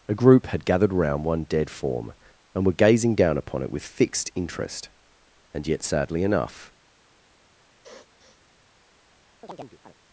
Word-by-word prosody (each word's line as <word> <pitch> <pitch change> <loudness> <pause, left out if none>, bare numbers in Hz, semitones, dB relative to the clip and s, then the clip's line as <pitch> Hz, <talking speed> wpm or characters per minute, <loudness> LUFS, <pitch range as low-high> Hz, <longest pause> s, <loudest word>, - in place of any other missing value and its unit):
A 105 - -2
group 130 +3 +7
had - - -6
gathered 95 +2 +2
round 75 -4 -1
one 80 -1 -2
dead 75 -1 -2
form, - - -7 0.4
and 95 0 -2
were 95 - +3
gazing 115 +4 +4
down 80 -7 +3
upon 70 - -6
it - - -8
with - - -8
fixed - - -1
interest, 90 -2 -8 0.6
and 75 +1 -8
yet 80 -2 -3
sadly 85 +3 -2
enough. 105 +1 -2
90 Hz, 125 wpm, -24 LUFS, 80-105 Hz, 0.6 s, group